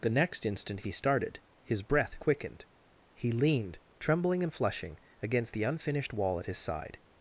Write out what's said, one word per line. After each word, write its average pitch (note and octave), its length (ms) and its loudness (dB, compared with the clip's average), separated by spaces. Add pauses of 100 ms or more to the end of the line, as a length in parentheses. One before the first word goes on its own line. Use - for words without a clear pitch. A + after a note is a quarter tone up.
The A#2 80 2
next C#3 360 2
instant G2+ 340 -2
he G2+ 120 -4
started; - 500 0 (220)
his G#2 200 -2
breath C#3+ 360 0
quickened; - 460 -2 (480)
he - 200 0
leaned, A#2 460 2 (200)
trembling F3+ 440 2
and E3+ 100 -2
flushing, F2+ 460 -2 (240)
against A#2 300 0
the G#2+ 100 0
unfinished C#3+ 500 -2
wall F#2+ 260 2
at E2+ 80 -6
his - 120 -4
side. - 400 -4 (220)